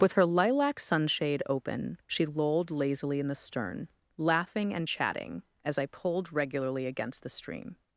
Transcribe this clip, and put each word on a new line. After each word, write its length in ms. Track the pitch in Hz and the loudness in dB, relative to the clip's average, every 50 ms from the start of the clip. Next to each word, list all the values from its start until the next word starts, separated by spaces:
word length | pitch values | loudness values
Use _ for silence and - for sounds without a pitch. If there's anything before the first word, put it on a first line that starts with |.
With 120 | 190 190 - | 4 6 6
her 120 | 202 180 | 6 6
lilac 540 | 170 170 180 185 226 262 285 285 285 285 - | 6 6 4 6 6 4 4 2 2 0 -4
sunshade 640 | - - 175 156 156 151 - - 165 147 143 139 - | 0 2 2 4 4 2 2 0 0 0 0 0 0
open 540 | - 139 135 _ - - - - - 165 - _ | -2 -2 -2 _ -4 -4 -4 -4 -6 -8 -10 _
she 180 | - - - 165 | -6 0 0 0
lolled 460 | 151 147 156 151 151 151 170 175 170 | 0 2 0 2 2 2 2 0 0
lazily 480 | 160 147 143 139 139 135 - 143 143 143 | -2 0 0 0 0 -2 -2 -2 -2 0
in 80 | 143 | 0
the 80 | 139 139 | -2 -4
stern, 520 | - - - - 127 110 92 - - 156 - _ _ _ _ _ | -6 -8 -6 -4 -4 -4 -4 -4 -8 -10 -12 _ _ _ _ _
laughing 560 | - 156 165 165 165 180 - - 214 208 202 190 | 0 2 4 4 4 2 0 -2 -2 -2 0 -2
and 140 | 175 165 | -2 -2
chatting 580 | 156 - - 139 104 - - - - 80 85 - _ _ _ _ | -4 -2 -2 -2 -2 -2 -4 -6 -8 -10 -12 -12 _ _ _ _
as 120 | 147 143 | -4 -2
I 100 | 147 139 | -2 -4
pulled 460 | - - - - 180 170 185 180 - | -4 -6 -4 -2 -2 0 0 -4 -2
regularly 540 | 151 147 143 135 143 139 131 131 131 135 131 | -2 -2 -2 0 -2 -2 -2 -2 -2 -2 -4
against 380 | 127 131 - 117 117 - - - | -4 -4 -4 -6 -6 -8 -10 -12
the 60 | 135 | -12
stream. 480 | - - - - - - - - 175 _ _ _ _ | -12 -10 -10 -10 -10 -10 -10 -12 -14 _ _ _ _